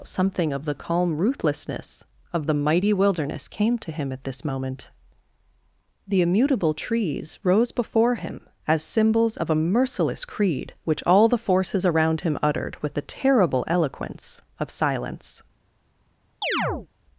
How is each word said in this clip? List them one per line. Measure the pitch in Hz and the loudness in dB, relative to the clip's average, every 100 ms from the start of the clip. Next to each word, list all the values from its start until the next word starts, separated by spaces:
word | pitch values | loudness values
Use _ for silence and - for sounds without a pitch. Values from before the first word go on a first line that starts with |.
Something | - - 190 190 160 | -6 0 0 0 -2
of | 139 | -2
the | 151 | -4
calm | 143 - 175 180 151 | -6 -2 0 0 0
ruthlessness | 202 277 160 143 - - - - - _ _ | 0 0 -2 -2 -6 -8 -8 -14 -16 _ _
of | 170 147 | -4 0
the | |
mighty | 147 147 170 202 | 0 2 2 2
wilderness | 190 202 175 143 - - | 2 2 2 -4 -6 -10
came | - 214 240 | -2 0 0
to | - | -4
him | 151 139 | -4 -4
at | 131 | -4
this | 135 131 | -8 -4
moment. | 143 135 131 131 - _ _ _ _ _ _ _ _ _ _ _ - | -4 -2 -4 -6 -12 _ _ _ _ _ _ _ _ _ _ _ -2
The | 190 | 2
immutable | 175 190 277 247 165 | 4 4 2 2 0
trees | 156 - 233 190 139 160 - | -2 -2 -2 0 -4 -8 -4
rose | 185 196 240 | 2 2 2
before | - 226 226 233 | -2 -2 2 2
him | 220 170 - - _ - | 0 -6 -10 -16 _ 0
as | 160 | 0
symbols | - - 220 220 226 - | 2 2 4 4 0 0
of | 160 | 0
a | |
merciless | 156 160 214 254 - 151 123 | 2 2 2 0 0 -2 -2
creed | - - 202 131 - - | -8 0 0 0 -6 -8
which | - 156 | -2 0
all | - 190 220 | 4 6 6
the | 233 | 2
forces | - 185 185 190 | 2 2 2 0
around | 180 160 160 160 | 2 2 2 2
him | 170 151 | 0 0
uttered | 151 - - - | 0 0 -6 -6
with | 147 | -4
the | - | -4
terrible | - - 262 262 165 127 - | -4 0 2 4 4 2 0
eloquence | 175 147 - - - - - _ _ | 0 0 -2 -10 -8 -12 -12 _ _
of | 147 | -8
silence. | - 147 131 123 - - - _ _ _ _ _ _ _ _ _ _ 605 - 622 - - _ _ | -2 -2 0 -4 -8 -12 -16 _ _ _ _ _ _ _ _ _ _ -4 -2 -2 -4 -10 _ _